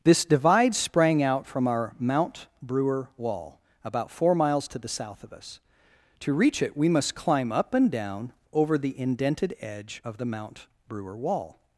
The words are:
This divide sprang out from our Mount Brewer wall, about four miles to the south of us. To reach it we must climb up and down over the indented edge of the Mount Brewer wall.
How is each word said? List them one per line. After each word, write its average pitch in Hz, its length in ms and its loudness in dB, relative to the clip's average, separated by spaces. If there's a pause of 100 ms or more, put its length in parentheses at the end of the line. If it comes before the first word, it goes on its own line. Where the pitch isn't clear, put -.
This 165 220 6
divide 180 480 4
sprang 160 480 2
out 135 240 0
from 127 220 -2
our 117 320 -2
Mount 135 480 -2 (160)
Brewer 135 540 -2
wall, 98 420 -8 (240)
about 113 260 -4
four 170 240 2
miles 147 360 0
to 127 100 -10
the 113 80 -12
south 107 360 -10
of 107 80 -18
us. - 280 -18 (640)
To 147 120 -2
reach 196 300 2
it 123 120 -4
we 151 140 2
must 156 240 2
climb 135 380 0
up 147 240 -2
and 254 160 4
down 107 420 -6 (180)
over 156 280 2
the 139 180 -4
indented 135 640 -2
edge 107 440 -12
of 110 120 -10
the 123 80 -8
Mount 110 440 -10 (180)
Brewer 101 300 -10
wall. 123 420 -6 (180)